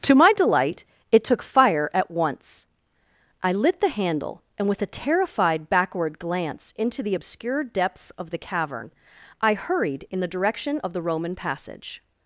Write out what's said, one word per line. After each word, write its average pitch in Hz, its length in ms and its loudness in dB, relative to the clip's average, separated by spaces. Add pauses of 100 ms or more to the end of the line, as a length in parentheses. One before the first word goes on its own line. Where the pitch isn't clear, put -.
To 277 120 6
my 330 180 8
delight 160 500 2 (280)
it 220 120 6
took - 200 0
fire 175 500 4
at 185 160 0
once. - 580 -4 (760)
I 185 100 0
lit 226 280 2
the 392 80 2
handle, 175 540 -4 (140)
and, 202 100 -2
with 202 140 -2
a 202 60 -2
terrified 202 840 -2
backward 180 500 0
glance 170 580 -4
into 233 260 -4
the 202 120 0
obscure 247 500 -4
depths - 480 -4
of 165 200 -10
the 170 60 -6
cavern, 147 540 -6 (500)
I 214 120 2
hurried 196 580 -2
in 190 80 -2
the 180 80 -2
direction 214 560 -2
of 180 100 -6
the 175 80 -4
Roman 165 340 -2
passage. - 680 -10 (220)